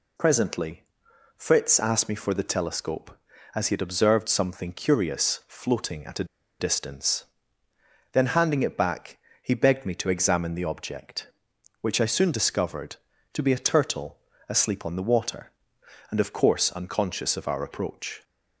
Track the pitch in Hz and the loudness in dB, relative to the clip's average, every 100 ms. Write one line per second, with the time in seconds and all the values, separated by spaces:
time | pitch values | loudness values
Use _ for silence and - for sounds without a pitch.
0 | _ - 165 123 95 - 80 85 _ _ | _ 0 2 4 0 -2 -6 -8 _ _
1 | _ _ _ _ - 160 - - 113 110 | _ _ _ _ 4 4 6 2 2 0
2 | - 104 - 95 - 95 85 - - 78 | 0 -2 -2 -2 0 -2 -2 -4 -6 -8
3 | - - _ - - 110 104 98 90 92 | -10 -20 _ -20 -10 -6 -2 -2 -2 2
4 | 107 110 107 - 92 - 90 - - 135 | 4 4 2 -2 -2 -4 -10 -4 2 2
5 | 85 69 - - _ - - 120 - 78 | 2 -2 -2 -4 _ -8 -2 0 -2 -10
6 | 73 - 87 _ _ _ - - 71 69 | -10 -8 -8 _ _ _ -4 -4 -6 -6
7 | - - - _ _ _ _ _ _ _ | -4 -4 -8 _ _ _ _ _ _ _
8 | _ 131 127 165 165 143 104 - 90 82 | _ 0 2 2 2 2 0 2 0 0
9 | - - _ _ - 123 135 135 98 85 | -10 -20 _ _ -2 4 6 4 -2 -2
10 | 95 90 - 87 85 85 85 76 - 67 | 0 2 2 2 0 -2 -4 -4 -8 -12
11 | - - - _ _ _ _ _ 110 - | -10 -14 -14 _ _ _ _ _ -2 0
12 | 110 - 190 120 - - 90 76 73 - | 0 2 0 2 -2 0 -2 -4 -10 -16
13 | _ _ _ - 135 127 - 160 - - | _ _ _ -2 0 0 2 0 0 -6
14 | 73 - _ _ - 107 - 98 85 87 | -8 -14 _ _ -4 -2 -2 -2 -4 -4
15 | 101 120 - - - _ _ _ - - | 2 2 2 -12 -18 _ _ _ -20 -20
16 | - 107 104 - 123 82 - 90 90 - | -4 -2 0 4 4 4 -2 -4 -4 -2
17 | 98 - - - 78 69 71 - 92 - | -2 -2 -4 -4 -4 -4 -4 -4 -6 -6
18 | - - _ _ _ _ | -14 -14 _ _ _ _